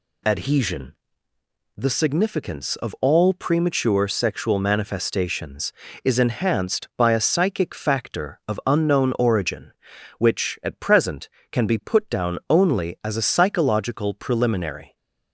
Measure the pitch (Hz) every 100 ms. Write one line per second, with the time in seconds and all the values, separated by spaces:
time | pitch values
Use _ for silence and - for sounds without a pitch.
0 | _ _ 107 98 127 147 107 80 65 _
1 | _ _ _ _ _ _ _ - 131 -
2 | 151 151 - 156 - 73 - - 113 -
3 | 131 160 180 180 - 170 175 - 117 98
4 | 101 - 113 - 113 101 98 104 101 92
5 | - 101 90 - 78 71 - - - -
6 | - 120 123 113 190 123 92 - - -
7 | 117 113 - - 190 190 175 - - 135
8 | - - 73 - - 101 - 151 151 143
9 | 131 - 123 110 92 76 - _ - -
10 | - - 113 110 - - 92 - - 202
11 | - 69 - _ _ 127 110 113 - 214
12 | - 104 87 87 _ 165 190 110 85 87
13 | 110 107 - - 190 185 143 107 104 -
14 | 104 101 - 120 120 98 82 71 - _
15 | _ _ _